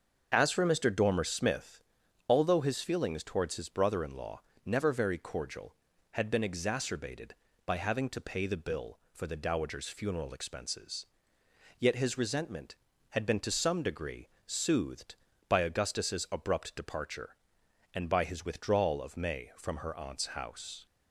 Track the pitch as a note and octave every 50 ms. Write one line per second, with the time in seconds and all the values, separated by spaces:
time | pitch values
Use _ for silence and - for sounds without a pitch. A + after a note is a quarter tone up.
0 | _ _ _ _ _ _ - A2+ C#3 D3 - - F3+ F3 D#3+ D3+ - A#2+ G2+ G#2
1 | G2+ G2+ F#2 F2+ - - - - B2+ A2+ C#2+ C2+ - - - - _ _ _ _
2 | _ _ _ _ _ - A#2+ C#3+ D#3 E3+ F3+ E3 C#3 C#3+ B2+ - - - E3+ F3+
3 | C#3+ F#2+ D#2+ D#2 - - - G2 F2+ E2 - - E2+ - _ F#2+ F#2+ G#2 G#2+ F2+
4 | D#2+ C#2+ C2+ C2 A#1+ G#1+ G#1+ - _ _ _ _ _ F#2 G#2+ C3+ D#3 D#3 C3 B2
5 | A2 G2 F2+ E2 - - - F2 D2 C2+ - - G1+ - _ _ _ _ _ _
6 | _ _ - - A2 G#2+ A#2 A2+ A2 G2 F2 F2 E2+ G#2 A2+ C3+ - - F#2 D#2
7 | C#2 C2 B1+ - A1+ - - _ _ _ _ _ _ - F2+ F2 F2+ G2+ A2+ C3
8 | C3+ B2+ - - - - - F#2 F#2+ F#2+ G2+ E2 - E2 D#2+ C#2+ B1 A1+ G#1+ _
9 | _ _ _ - F#2+ D#2+ D#2+ D#2 D2+ E2 E2+ E2 D#2 D2 - C#2+ - - - -
10 | G#2+ G#2 F2+ E2+ D2 C2 C2 - - - - - A#1+ - - - - - - -
11 | - _ _ _ _ _ _ _ _ _ _ _ - - - _ B2 B2 A#2+ B2
12 | C3+ B2 - - A#2+ G2+ A#2+ D3 E3+ D3+ G#2 D2+ - - - _ _ _ _ _
13 | _ _ - B2 A2 G#2+ A2+ G2+ - A2 - - - E3 F3 F#3 C#3+ G#2 D#2+ -
14 | D#2+ C#2 B1 A#1+ - _ _ _ _ - - - - - D#3+ A#2 D#2 C2 B1+ -
15 | - - - _ _ _ _ _ _ _ - F#2 F2 E2+ D#2+ G#2+ G#2 - - -
16 | G2+ - G2+ F2 - - G2 E2+ - - F2 E2 - - _ - D2+ - - D#2
17 | D2+ - - - - - - _ _ _ _ _ _ _ _ _ _ _ - F#2
18 | F2 E2 F#2 F2+ E2 E2 F2+ E2 - F2 E2 - - - G#2 G2+ G2+ E2 D2+ C#2+
19 | C2 C2+ - F2+ F2 E2+ D2+ C2 B1 - - - - F#2+ E2 D#2 - D#2+ D#2 F2
20 | D2 C2+ C2+ - - - - C#2+ B1+ A#1 - - - - - - - _ _ _
21 | _ _